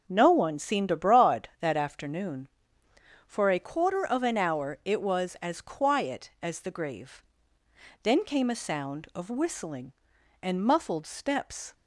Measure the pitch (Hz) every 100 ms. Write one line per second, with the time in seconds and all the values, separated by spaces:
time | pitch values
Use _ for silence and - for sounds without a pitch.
0 | _ 185 294 339 160 147 - 208 196 160
1 | 185 247 196 117 - _ 165 151 147 -
2 | 147 160 196 135 135 _ _ _ _ _
3 | _ - _ - 196 180 - 330 359 381
4 | 370 254 247 220 175 156 139 151 185 208
5 | 196 180 180 - 175 170 - - 277 285
6 | 143 123 - _ 170 160 185 175 151 107
7 | 127 - _ _ _ _ _ _ - -
8 | 208 294 415 285 247 233 - 151 139 147
9 | - - 180 240 330 - 165 139 135 _
10 | _ _ _ _ 185 185 214 320 - 165
11 | 156 - - 277 - - - _